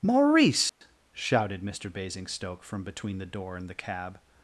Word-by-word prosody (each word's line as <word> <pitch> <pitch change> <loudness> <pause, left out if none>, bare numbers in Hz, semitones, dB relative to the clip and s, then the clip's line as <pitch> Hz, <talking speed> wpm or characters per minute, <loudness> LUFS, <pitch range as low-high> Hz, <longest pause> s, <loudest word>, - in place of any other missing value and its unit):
'Maurice!' 280 +7 +6 0.3
shouted 105 - +1
Mister 100 +1 -7
Basingstoke 95 -1 -7
from 100 0 -8
between 100 0 -8
the 95 - -8
door 95 0 -9
and 90 0 -10
the 90 - -13
cab. 90 +1 -8
95 Hz, 150 wpm, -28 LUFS, 90-105 Hz, 0.3 s, Maurice